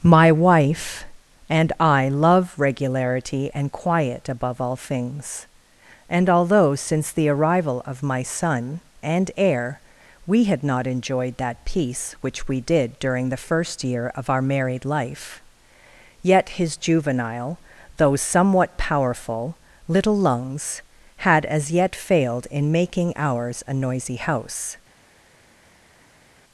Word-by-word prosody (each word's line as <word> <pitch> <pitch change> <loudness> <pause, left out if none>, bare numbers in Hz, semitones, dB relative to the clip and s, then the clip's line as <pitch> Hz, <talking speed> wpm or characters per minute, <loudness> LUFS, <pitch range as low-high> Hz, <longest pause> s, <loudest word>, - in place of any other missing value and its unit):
My 165 -1 +9
wife, 160 -2 +3 0.4
and 160 +1 +3
I, 140 -5 +5
love 175 +6 +4
regularity 130 0 -1
and 140 -1 -4
quiet 160 -8 -2
above 125 -1 -5
all 125 0 -3
things; 130 0 -7 0.6
and 175 +2 +2
although, 175 -2 +5
since 155 +2 -2
the 155 -3 +1
arrival 150 -3 +1
of 135 -2 -10
my 130 -3 -2
son, 145 -1 -3 0.2
and 175 +6 0
heir, 145 -9 0 0.5
we 220 +7 +4
had 195 -6 0
not 130 -2 -1
enjoyed 125 0 -4
that 120 -3 -6
peace 135 -9 -4
which 130 - -7
we 135 -1 -2
did 140 -2 0
during 130 -1 -2
the 130 - -4
first 165 +3 -3
year 125 -1 -3
of 135 -2 -9
our 130 -1 +1
married 130 -1 -2
life, 150 +1 -5 0.8
yet 185 0 +5
his 165 -4 -3
juvenile, 140 -2 -1 0.4
though 145 -3 +4
somewhat 180 +4 +3
powerful, 125 0 -2 0.3
little 195 +5 +2
lungs, 135 -5 -1 0.4
had 155 -1 +4
as 150 -1 -2
yet 180 +3 +1
failed 125 - 0
in 145 +1 -1
making 175 +1 0
ours 120 -4 -3
a 140 - -6
noisy 130 -1 -3
house. 120 - -4
140 Hz, 125 wpm, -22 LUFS, 130-165 Hz, 0.8 s, My